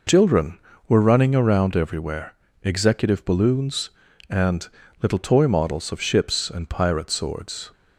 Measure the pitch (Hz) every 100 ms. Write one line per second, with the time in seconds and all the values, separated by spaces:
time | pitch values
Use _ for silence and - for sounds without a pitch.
0 | - 175 208 101 78 90 _ - _ 110
1 | 107 123 131 135 117 98 95 95 80 80
2 | 80 78 - _ _ _ 98 90 107 110
3 | 104 98 - 90 113 127 139 - - _
4 | _ _ - 98 92 87 - _ - _
5 | 107 95 - 127 151 87 80 76 - -
6 | - 104 - - - 90 82 - 90 80
7 | 76 - 71 - - - - _ _